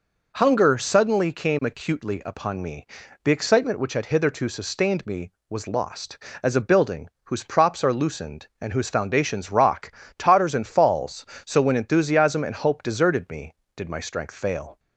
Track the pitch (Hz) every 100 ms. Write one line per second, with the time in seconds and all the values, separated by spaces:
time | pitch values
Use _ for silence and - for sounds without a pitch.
0 | _ _ _ - 262 240 170 127 - 196
1 | 220 214 170 - 160 147 127 - - 156
2 | 107 101 - - 104 95 90 73 _ -
3 | - - 143 151 - 226 262 196 131 123
4 | 104 156 151 - 123 - 101 - 190 190
5 | - 92 87 _ _ 110 101 113 - -
6 | - - - - 131 127 107 190 143 82
7 | 82 _ - 120 - - 165 170 139 123
8 | 151 - 80 73 - _ 110 127 123 113
9 | 98 131 151 104 92 101 127 71 - -
10 | - - - 190 180 139 110 - 147 82
11 | 64 - - - - 151 135 127 110 160
12 | 147 151 156 151 143 - 151 143 123 113
13 | 175 139 87 80 67 _ _ - 85 80
14 | - 90 76 - 101 85 69 - _